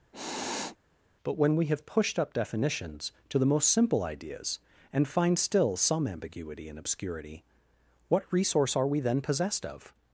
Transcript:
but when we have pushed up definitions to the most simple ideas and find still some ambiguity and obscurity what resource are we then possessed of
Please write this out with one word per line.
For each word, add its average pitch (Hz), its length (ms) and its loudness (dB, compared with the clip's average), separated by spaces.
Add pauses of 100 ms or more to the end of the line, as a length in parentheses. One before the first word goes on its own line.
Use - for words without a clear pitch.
(1200)
but 139 160 -4
when 151 180 4
we 165 100 2
have 147 200 0
pushed - 320 2
up 160 160 -2
definitions 107 800 -2 (160)
to - 100 0
the 131 80 6
most 147 240 4
simple 226 340 4
ideas 76 560 -8 (320)
and 143 160 2
find 175 300 2
still 131 380 2
some 156 320 0
ambiguity 78 600 -8
and 76 100 -12
obscurity 78 640 -8 (640)
what 185 240 0
resource 165 440 2
are 135 120 2
we 147 120 0
then 123 200 0
possessed 147 460 -2
of - 280 -12 (200)